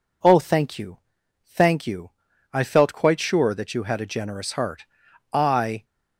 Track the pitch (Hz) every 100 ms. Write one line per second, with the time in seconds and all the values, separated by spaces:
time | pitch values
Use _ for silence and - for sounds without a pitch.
0 | _ _ 175 180 - 160 143 - 95 87
1 | _ _ _ _ _ - 170 160 - 95
2 | 87 _ _ _ _ 135 127 156 147 -
3 | 156 160 - 180 120 101 - 123 104 110
4 | 107 113 104 98 101 - 110 80 - _
5 | _ _ _ 143 147 131 113 110 _ _
6 | _